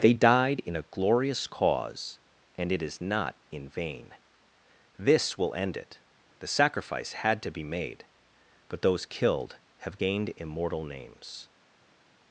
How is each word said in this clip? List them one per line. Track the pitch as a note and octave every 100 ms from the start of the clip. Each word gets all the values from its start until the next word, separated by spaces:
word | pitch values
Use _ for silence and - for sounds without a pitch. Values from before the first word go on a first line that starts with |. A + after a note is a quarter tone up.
They | -
died | A#2 A#2+ B2 C3 C#3
in | - E2
a | -
glorious | - F#2+ A#2+ C3+ C3 -
cause, | - F2+ C2+ A1 A1+ - - _ _ _
and | - F2
it | F2+
is | D#2+ -
not | F2+ G#2+ D2+ - _
in | D2+ C#2
vain. | - E2+ C2 A#1 - _ _ _ _ _ _ _ -
This | G#2 D3+ - -
will | F2
end | C2+ G2
it. | - - - _ _ _ _
The |
sacrifice | - - D3 - - C2 B1
had | - A2 A2
to | -
be | D#2+
made, | D2+ E2+ C#2+ A1 - _ _ _ _ _ _
but | F2
those | G2 F2+ -
killed | - A#2+ D2 A#1+ - _ _
have | F#2+
gained | F#2+ F#2+ G2+ G#2
immortal | - E2 D#2 E2+ E2
names." | D2+ C#2 A#1 G#1+ - - - _ _ _ _ _ _ _ _